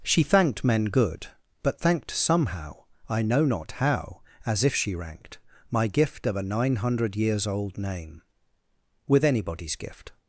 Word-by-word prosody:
She 165 - +4
thanked 180 - +3
men 110 -4 +3
good! 105 -6 0 0.4
but - - -1
thanked 170 -1 +1
Somehow 90 - 0 0.2
I 110 0 -1
know 120 +8 +3
not 105 - -2
how - - -2 0.3
as 110 +1 +1
if 140 -2 +4
she 100 -4 0
ranked 85 -2 -12 0.3
My 115 -1 +1
gift 150 +7 0
of 100 - 0
a 100 - -2
nine 115 +7 0
hundred 115 -2 -1
years 110 -1 0
old 100 -1 -4
name 85 -5 -7 0.9
With 140 +1 +5
anybody's 90 - 0
gift. - - -14
110 Hz, 160 wpm, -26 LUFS, 95-130 Hz, 0.9 s, With